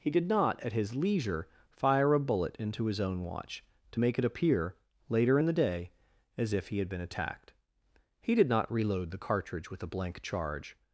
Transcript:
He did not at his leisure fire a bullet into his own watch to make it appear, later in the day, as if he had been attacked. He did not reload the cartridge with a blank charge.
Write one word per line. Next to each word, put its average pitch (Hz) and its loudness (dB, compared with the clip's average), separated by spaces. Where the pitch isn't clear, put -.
He - 0
did 170 2
not 190 2
at 117 -4
his 107 -2
leisure 135 0
fire 139 4
a 147 2
bullet 110 0
into 107 -4
his 104 -2
own 92 -2
watch - -8
to 113 -2
make 120 2
it 123 2
appear, 117 2
later 120 4
in 151 4
the 165 0
day, 90 -2
as 113 0
if 98 0
he 101 -4
had 95 -2
been 90 -6
attacked. - -8
He 226 0
did 190 6
not 113 2
reload 98 -2
the 87 -8
cartridge - -4
with 92 -10
a - -8
blank 90 -6
charge. 76 -6